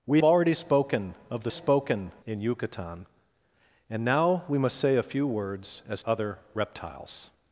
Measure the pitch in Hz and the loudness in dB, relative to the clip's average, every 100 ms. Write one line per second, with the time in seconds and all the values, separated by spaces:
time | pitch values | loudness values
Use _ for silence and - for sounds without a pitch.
0 | - 151 156 175 170 160 - 143 139 127 | 4 6 8 6 4 0 2 2 4 -2
1 | 95 - - 117 113 - - 143 - 110 | -2 -12 -8 -6 -4 -2 2 2 2 -4
2 | 90 - - 107 110 123 110 - 85 85 | -4 -12 -8 -4 -2 -2 -6 -8 -10 -12
3 | 90 _ _ _ _ _ _ _ _ 113 | -16 _ _ _ _ _ _ _ _ -4
4 | 120 139 170 185 175 143 127 - 139 131 | 0 2 2 0 0 0 0 2 2 2
5 | - 139 143 107 98 98 98 - - 104 | 0 -4 -2 -2 -4 -8 -10 -14 -8 -8
6 | - 113 107 98 - 107 104 - 82 67 | -2 -2 -4 -8 -10 -4 -4 -6 -12 -12
7 | - - - _ _ | -14 -14 -16 _ _